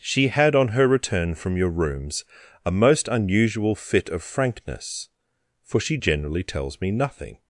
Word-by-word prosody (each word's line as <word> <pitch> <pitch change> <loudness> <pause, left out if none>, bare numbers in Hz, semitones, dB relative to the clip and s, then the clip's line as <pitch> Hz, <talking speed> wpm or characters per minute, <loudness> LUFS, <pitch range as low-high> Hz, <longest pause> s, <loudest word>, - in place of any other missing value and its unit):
"She 135 0 +2
had 150 +2 +4
on 135 -2 +5
her 130 +5 +4
return 95 -10 0
from 90 +3 -4
your 90 0 +1
rooms 75 -3 -4 0.4
a 85 - 0
most 120 - +5
unusual 110 -1 +1
fit - - -1
of - - -6
frankness, 130 -4 -5 0.5
for - - -1
she 155 - -2
generally 75 - -1
tells 70 -4 -7
me 95 0 -2
nothing." 135 +7 -4
105 Hz, 160 wpm, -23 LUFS, 85-130 Hz, 0.5 s, on